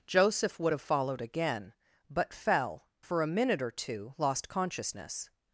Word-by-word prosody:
Joseph 205 +3 +5
would 165 -1 +3
have 145 -5 0
followed 135 -4 +1
again, 115 - -2 0.4
but - - -1
fell, - - +1
for 170 -2 0
a 155 - +1
minute 220 - +2
or 120 -2 -2
two 110 +2 -6
lost 135 -4 +1
consciousness. 185 -2 -3
155 Hz, 150 wpm, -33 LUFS, 130-185 Hz, 0.4 s, Joseph